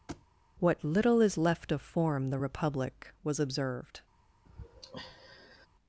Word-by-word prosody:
What 175 -3 +3
little 215 +10 +4
is 205 -6 +4
left 170 +1 +1
of 155 -3 0
form 150 -6 -1
the 135 0 -2
Republic 135 -1 -4
was 150 -1 -2
observed. 135 -3 -3
150 Hz, 100 wpm, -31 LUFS, 135-170 Hz, -, little